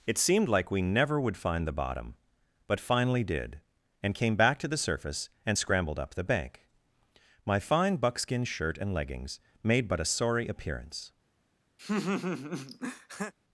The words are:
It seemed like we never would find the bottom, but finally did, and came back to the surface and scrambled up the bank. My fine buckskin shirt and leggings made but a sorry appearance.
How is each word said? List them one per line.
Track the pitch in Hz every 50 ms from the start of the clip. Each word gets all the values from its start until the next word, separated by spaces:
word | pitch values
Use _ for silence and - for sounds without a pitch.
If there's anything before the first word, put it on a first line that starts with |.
| _
It | - 113
seemed | - - - 185 214 220 139
like | 107 92 90 -
we | 98 98
never | 90 90 98 117 147 147 151 147
would | 131 113 90
find | - - 92 85 82 82
the | 80 71 -
bottom, | 67 65 64 64 58 57 - _ _ _ _ _ _ _ _ _ _ -
but | 104 101
finally | - - 123 123 123 127 127 123 113
did, | 90 85 67 58 55 71 76 _ _ _ _ _ _ _ _
and | - 101 101
came | - 120 113 110
back | 95 110 123 143 -
to | - 139
the | 151
surface | 151 - - 80 - - 73 73 - - - _ _ _
and | 110 104
scrambled | - - - 98 92 87 78 76 -
up | 67 - -
the | - 90
bank. | - 127 98 67 60 - - _ _ _ _ _ _ _ _ _ _ _ - _ _ _ _ _
My | - 101 101
fine | - - 151 165 185 202 190
buckskin | 143 123 123 - - - - 127 123 123
shirt | - - - 82 80 78 -
and | 101 101
leggings | 92 80 73 67 67 62 65 67 - - _ _ _ _
made | - 107 117 131 123
but | 90 92 80
a | 80
sorry | - - - 120 117 117 117 117 -
appearance. | 101 - - - 67 62 64 69 - - - - _ _ _ _ _ _ _ _ _ _ _ _ _ _ - - 208 202 156 185 202 - - 185 165 127 135 151 175 139 135 135 - - 254 254 - - - _ - - 202 202 _ _ _ _